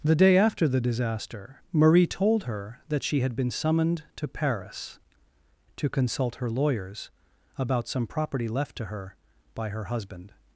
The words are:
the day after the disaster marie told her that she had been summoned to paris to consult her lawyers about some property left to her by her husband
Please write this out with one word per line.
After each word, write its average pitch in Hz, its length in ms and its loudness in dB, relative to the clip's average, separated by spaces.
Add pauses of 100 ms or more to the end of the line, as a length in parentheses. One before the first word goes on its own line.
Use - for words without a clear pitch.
the 156 120 4
day 185 200 6
after 196 320 4
the 127 140 2
disaster 113 760 -4 (140)
marie 165 360 6
told 208 380 0
her 107 340 -8 (100)
that 147 140 -2
she 139 180 0
had 123 140 -2
been 123 160 0
summoned 160 500 0 (140)
to - 120 -6
paris 110 720 -6 (760)
to 143 140 -2
consult 127 460 -2
her 120 140 -4
lawyers 113 640 -2 (440)
about 123 320 -2
some 120 200 -2
property 143 400 -4
left 123 300 -4
to 113 80 -6
her 95 300 -10 (380)
by 113 160 -6
her 104 160 -6
husband 98 480 -8 (220)